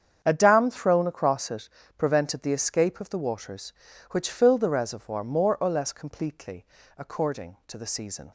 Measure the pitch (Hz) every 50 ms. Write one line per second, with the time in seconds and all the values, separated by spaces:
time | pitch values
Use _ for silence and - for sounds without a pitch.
0 | _ _ _ _ _ 165 156 156 208 202 214 226 240 247 - - - 185 175 175
1 | 175 175 - - 165 139 135 127 - - 120 107 - _ _ - - _ _ _
2 | 156 143 151 151 147 143 - 135 - 143 139 139 - - - 170 165 185 - -
3 | 208 - - 185 147 123 113 101 - - 98 98 - - _ _ _ - - -
4 | - _ - 180 180 - - - 247 247 262 240 214 175 147 131 120 113 - 110
5 | - - 107 104 104 117 139 160 185 208 - - 175 185 170 151 139 - - -
6 | - 143 - - 160 151 - - - - 92 87 _ _ _ _ - _ _ -
7 | 143 - - - 160 147 139 - 90 85 95 _ _ - - 110 113 - - -
8 | 110 101 92 - 67 71